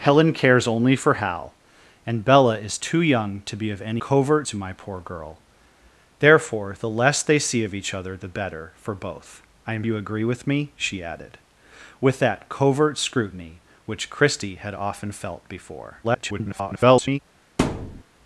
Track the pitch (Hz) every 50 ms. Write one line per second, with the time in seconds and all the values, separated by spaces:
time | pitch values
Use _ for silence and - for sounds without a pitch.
0 | - 143 143 151 160 160 156 - - 131 123 123 - 120 113 113 120 127 135 123
1 | - 151 131 - 107 95 87 85 65 - _ _ _ _ _ _ - - _ _
2 | _ 117 117 113 95 131 131 139 135 120 110 107 107 104 - - - - - 165
3 | 170 156 131 117 107 101 98 98 - - - 101 110 107 104 95 101 110 113 117
4 | - - 139 139 135 135 151 151 139 - - 101 95 92 92 - - - 98 90
5 | 85 - 92 82 78 76 78 _ _ _ _ _ _ _ _ _ _ _ _ _
6 | _ _ _ _ 147 147 156 151 - - 117 107 101 98 101 - - 117 107 113
7 | 123 139 143 - - - 151 147 - - - 120 110 101 95 98 92 - - 95
8 | 92 92 95 87 - 95 87 110 98 92 85 78 80 85 _ _ - - 104 92
9 | - 95 76 - - - - - _ _ _ _ _ 113 113 110 107 113 110 107
10 | 98 90 107 107 110 117 123 - - 143 139 143 147 139 _ - - - 101 95
11 | 85 82 78 71 73 - - - _ _ _ _ _ _ - - - - - _
12 | 127 135 123 - 113 113 98 - - _ - - 139 139 135 139 151 151 139 -
13 | - - - 127 110 98 90 90 85 80 82 87 _ _ _ _ _ - 107 -
14 | - - - - 147 143 - - - 101 92 87 - 104 98 - 101 101 101 -
15 | - 101 101 - - 98 87 - _ _ 98 90 - - 90 65 55 53 - -
16 | - 113 123 - - - 202 - 110 104 104 - 98 101 101 - 120 123 131 123
17 | - 135 139 143 _ _ _ _ _ _ _ - - - - - - - - -
18 | - _ _ _ _